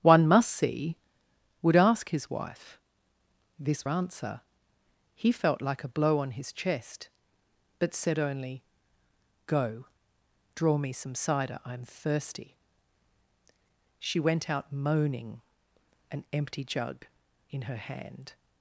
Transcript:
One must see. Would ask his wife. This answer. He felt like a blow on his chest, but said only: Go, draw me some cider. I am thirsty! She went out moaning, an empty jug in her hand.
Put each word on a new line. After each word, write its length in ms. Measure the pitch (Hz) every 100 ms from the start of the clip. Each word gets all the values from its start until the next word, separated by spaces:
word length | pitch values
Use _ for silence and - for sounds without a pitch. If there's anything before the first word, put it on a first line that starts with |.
One 260 | 170 165 156
must 240 | 202 -
see. 460 | - 131 117 151 - _ _ _ _ _ _
Would 140 | 165 170
ask 340 | 202 233 -
his 200 | 151 -
wife. 500 | 120 87 - - - _ _ _ _ _ _ _ -
This 280 | 143 151 139
answer. 540 | 170 180 - 110 107 _ _ _ _ _ _ _
He 180 | _ 220
felt 300 | - 170 139
like 220 | 139 135
a 40 | 127
blow 300 | - 151 151
on 140 | 139
his 200 | 110 131
chest, 580 | - 185 143 - - - _ _ _ _ _ _ _
but 160 | 170
said 240 | - 175 156
only: 460 | 147 135 131 131 _ _ _ _ _ _ _ _ -
Go, 400 | 151 117 113 - _ _ _ _ _ _ -
draw 220 | 165 147
me 140 | 139
some 220 | 127 135
cider. 460 | 127 - 139 131 -
I 100 | 120
am 100 | 123
thirsty! 720 | 123 - 156 147 - - - _ _ _ _ _ _ _ _ _ _ _ _ _ _ _
She 180 | - 175
went 320 | 151 165 -
out 220 | 147 -
moaning, 680 | 139 143 156 151 123 113 113 _ _ _ _ _ _ _
an 140 | 135 -
empty 320 | 147 143 -
jug 420 | 131 139 120 - - _ _ _ _
in 100 | 139
her 160 | 120 117
hand. 560 | - 131 - 135 131 _ _ _